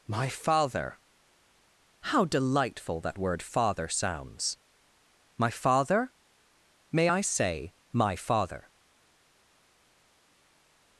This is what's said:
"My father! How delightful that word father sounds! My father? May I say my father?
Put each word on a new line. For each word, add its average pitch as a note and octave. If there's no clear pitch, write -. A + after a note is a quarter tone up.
"My B2
father! C3
How B3
delightful C3
that -
word F#2
father G2+
sounds! -
My A#2
father? C#3
May E3
I F3+
say E2+
my G#2+
father? F#2+